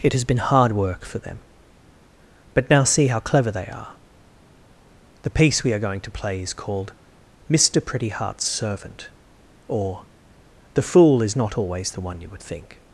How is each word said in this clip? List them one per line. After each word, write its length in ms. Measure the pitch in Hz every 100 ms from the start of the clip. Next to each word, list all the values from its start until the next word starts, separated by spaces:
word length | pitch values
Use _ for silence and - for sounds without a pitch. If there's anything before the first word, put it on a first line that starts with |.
It 120 | 147
has 120 | 131
been 120 | 123 127
hard 340 | - 135 120
work 340 | 104 95 87
for 140 | - -
them; 220 | - - - - - - - _ _ _ - _ -
but 160 | - 131
now 120 | 143
see 220 | 131 -
how 140 | 139 117
clever 320 | - 147 113
they 160 | 95 87
are. 300 | - - - - - - _ - - - - _ - - _
The 80 | 131
piece 340 | - 156 -
we 100 | 131
are 120 | 104
going 140 | 104 98
to 200 | - -
play 220 | 104 95
is 140 | 92
called, 400 | - - 98 98 - - _ _ _ -
'Mister 320 | 156 - 160
Pretty 300 | - 123 113
Heart's 360 | - 101 104
Servant, 680 | - - 110 101 - - - - _ - - - -
or 400 | 123 98 90 - - - - _ - -
The 80 | -
Fool 400 | - 180 165 131
is 140 | 107
not 200 | 131 107
Always 360 | - 95 90 92
the 100 | -
One 180 | 90 87
You 120 | 85
Would 120 | 98
Think.' 400 | - 82 - - _